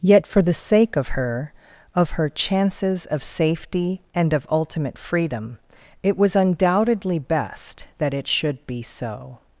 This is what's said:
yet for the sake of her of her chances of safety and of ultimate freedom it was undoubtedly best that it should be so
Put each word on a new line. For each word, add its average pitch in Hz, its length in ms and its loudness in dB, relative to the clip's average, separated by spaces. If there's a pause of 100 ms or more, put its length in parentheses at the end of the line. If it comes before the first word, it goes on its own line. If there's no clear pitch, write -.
yet 196 240 6
for - 160 2
the 175 120 2
sake 220 420 2
of 139 140 0
her 127 440 -4 (400)
of 175 180 2
her 156 160 0
chances 190 760 -2
of 147 180 -4
safety 175 760 -2 (140)
and 165 180 2
of 143 160 -2
ultimate 156 480 -2
freedom 123 640 -4 (420)
it 196 160 0
was 196 180 2
undoubtedly 190 840 2
best - 640 -6 (140)
that 143 140 0
it 139 140 -6
should - 380 -2
be 123 160 -8
so 123 600 -10 (180)